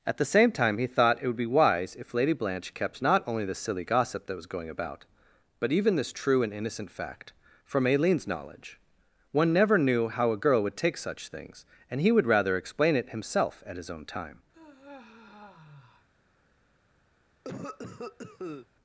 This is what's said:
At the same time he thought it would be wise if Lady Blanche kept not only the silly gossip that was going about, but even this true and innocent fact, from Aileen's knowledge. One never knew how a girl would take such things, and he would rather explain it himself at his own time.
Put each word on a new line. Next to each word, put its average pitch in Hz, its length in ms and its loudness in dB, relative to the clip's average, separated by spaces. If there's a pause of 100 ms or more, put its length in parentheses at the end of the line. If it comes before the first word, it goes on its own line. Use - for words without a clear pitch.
At - 140 -4
the 143 80 0
same 220 260 4
time 110 280 0
he 123 80 -2
thought 120 340 2
it 139 60 -4
would 120 80 -2
be 120 100 -4
wise 113 500 2
if - 200 -12
Lady 135 180 2
Blanche 95 400 -4
kept - 300 -6
not 170 260 2
only 113 180 -2
the 95 100 -4
silly 90 280 -4
gossip 113 440 0
that 92 100 -6
was 80 100 -14
going 82 220 -8
about, 78 360 -8 (540)
but 120 140 0
even 196 240 2
this 123 160 -2
true 131 280 2
and 107 120 -2
innocent 104 360 -8
fact, - 440 -12 (320)
from 131 200 0
Aileen's 143 420 2
knowledge. 78 520 -8 (540)
One 160 200 4
never 202 240 6
knew 123 300 4
how 117 240 0
a 110 60 0
girl 120 260 4
would 101 140 -4
take 165 200 -2
such - 320 -10
things, - 360 -14 (260)
and 135 100 -4
he 214 120 6
would 202 140 4
rather 98 300 4
explain 151 380 0
it 120 160 -2
himself 117 560 -4
at 92 100 -10
his 87 140 -12
own 78 140 -10
time. 76 380 -12 (4000)